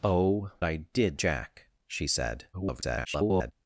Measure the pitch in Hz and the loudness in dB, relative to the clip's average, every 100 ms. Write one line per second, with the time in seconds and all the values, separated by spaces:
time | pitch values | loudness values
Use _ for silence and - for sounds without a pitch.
0 | 104 90 95 101 101 - 85 80 80 127 | 4 4 4 2 -2 -4 -2 -2 -4 0
1 | 104 71 90 69 - - - _ _ - | 2 2 0 0 -6 -16 -20 _ _ -6
2 | 69 - 58 57 - 92 95 - - 62 | -2 0 -2 -6 -10 -6 -6 -4 -4 -2
3 | - 71 104 95 57 _ | -2 0 2 2 0 _